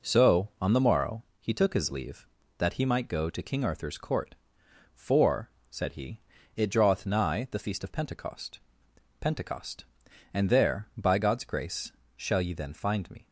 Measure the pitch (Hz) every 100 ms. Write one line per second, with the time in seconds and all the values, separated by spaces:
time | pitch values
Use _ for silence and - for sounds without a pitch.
0 | - 120 127 90 101 _ 95 127 131 78
1 | 71 113 - _ - 110 196 - 76 69
2 | 64 - _ _ _ _ 87 - 131 127
3 | 120 80 80 - - 139 117 78 76 -
4 | - 120 - - _ _ _ - _ _
5 | - 139 110 62 - _ _ - 73 -
6 | 67 113 _ - _ - 107 113 104 95
7 | 98 104 90 80 78 104 - 92 98 -
8 | 156 - - - - - _ _ _ _
9 | _ _ 156 160 - - - - - _
10 | _ - _ 98 98 117 87 65 - -
11 | 95 98 104 120 - 76 76 - - _
12 | _ - - 98 90 82 71 73 101 104
13 | 90 - _